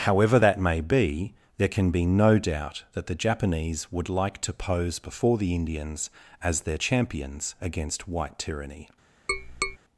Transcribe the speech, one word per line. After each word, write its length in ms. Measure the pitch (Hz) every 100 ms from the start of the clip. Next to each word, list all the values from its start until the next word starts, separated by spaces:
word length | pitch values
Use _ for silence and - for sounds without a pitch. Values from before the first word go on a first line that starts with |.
| -
However 300 | 98 107 123
that 200 | 107 95
may 220 | 90 82
be, 560 | 80 135 90 76 98 - _ -
there 100 | 98
can 240 | - 95
be 140 | 87
no 340 | 87 98 107 107
doubt 460 | 90 76 73 - -
that 140 | - -
the 120 | 85
Japanese 720 | 110 107 101 82 80 80 -
would 160 | 87 82
like 300 | 92 98 -
to 100 | -
pose 440 | - - 90 87 -
before 400 | - - 120 117
the 160 | 95
Indians 560 | 87 82 78 76 76 - - - -
as 200 | 87 82
their 160 | -
champions 800 | 78 - 127 120 76 69 71 - -
against 440 | 92 85 76 - -
white 300 | 85 76 -
tyranny. 540 | - 76 71 78 78 _ _ _ - 1077 - - 1077 - _